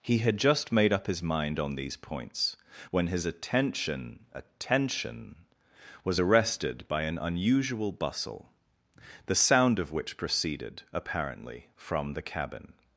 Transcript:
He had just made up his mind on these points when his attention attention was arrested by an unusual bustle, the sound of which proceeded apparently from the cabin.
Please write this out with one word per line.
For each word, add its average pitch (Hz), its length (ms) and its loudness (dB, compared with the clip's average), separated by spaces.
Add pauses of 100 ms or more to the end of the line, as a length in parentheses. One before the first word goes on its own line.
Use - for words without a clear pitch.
He 120 180 2
had 110 180 2
just 147 340 2
made 107 200 6
up 98 140 0
his 87 160 -2
mind 78 380 -2
on 71 160 -2
these 69 200 -6
points - 600 -6 (320)
when 87 180 2
his 87 180 -2
attention 78 920 -2 (120)
attention 117 1040 -4 (720)
was 92 160 2
arrested 90 680 2
by 76 140 -2
an 80 160 -2
unusual 107 720 0
bustle, - 600 -6 (760)
the 95 100 0
sound 127 440 6
of 76 120 -4
which - 260 -4
proceeded - 680 -4 (100)
apparently 62 840 -6
from 73 380 -2
the 80 80 -6
cabin. - 520 -8 (220)